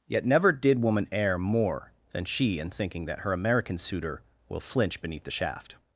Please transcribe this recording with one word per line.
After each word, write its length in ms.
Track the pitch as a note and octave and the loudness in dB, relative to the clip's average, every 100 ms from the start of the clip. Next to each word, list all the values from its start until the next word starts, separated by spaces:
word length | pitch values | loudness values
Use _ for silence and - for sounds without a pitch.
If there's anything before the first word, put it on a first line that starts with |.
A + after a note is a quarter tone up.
| _ | _
Yet 180 | A2+ | -2
never 260 | B2 D3+ F#3+ | 4 4 4
did 300 | C#3+ C#3 B2+ | 4 4 4
woman 260 | A2+ G#2+ F#2+ | 4 2 0
err 260 | G2+ G2+ F2+ | 0 0 0
more 540 | F#2 A2+ G#2 C#2 - _ _ | 0 2 2 -2 -8 _ _
than 120 | - | -6
she 340 | F2+ - B2+ E2 | -4 0 2 0
in 120 | E2+ | -4
thinking 360 | - F#2+ E2 D#2+ | -4 -4 -4 -6
that 140 | - | -4
her 120 | G2+ | -2
American 460 | F2+ G#2 A#2+ - F2+ | 0 2 2 0 -6
suitor 440 | - F2+ D#2+ C#2+ _ _ _ | -4 -4 -4 -8 _ _ _
will 120 | E2+ | -10
flinch 420 | - C3 G2 - | -2 0 0 0
beneath 240 | E2 D2+ | -8 -8
the 60 | - | -6
shaft. 480 | - E2+ - - - _ | -4 -4 -4 -14 -20 _